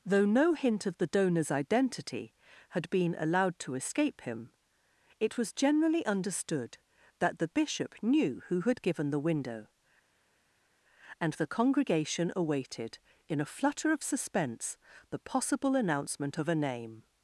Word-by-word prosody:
Though 200 +1 +5
no 280 +11 +5
hint 245 -8 0
of 185 -2 -3
the 180 - +1
donor's 170 -3 +2
identity 220 - 0 0.4
had 170 -3 -4
been 180 -2 +1
allowed 180 +3 +2
to 135 - -6
escape 285 - -1
him, 115 -2 -9 0.7
it 220 +3 0
was 235 -2 -1
generally 315 +4 +4
understood 180 - -2 0.4
that - - +1
the 165 - -1
Bishop 300 - -1
knew 265 +8 +2
who 180 -2 0
had 250 +5 +1
given 160 -7 -1
the 150 - 0
window, 135 -9 -2 1.5
and 165 -3 0
the 160 0 -2
congregation 210 - +2
awaited 135 -8 -3 0.3
in 155 -4 -2
a 150 - -4
flutter 290 +3 0
of 315 - 0
suspense 185 - -2 0.3
the - - -7
possible 270 0 0
announcement 145 - -1
of 155 - -2
a 170 - +2
name. 120 -7 -4
180 Hz, 145 wpm, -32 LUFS, 150-250 Hz, 1.5 s, Though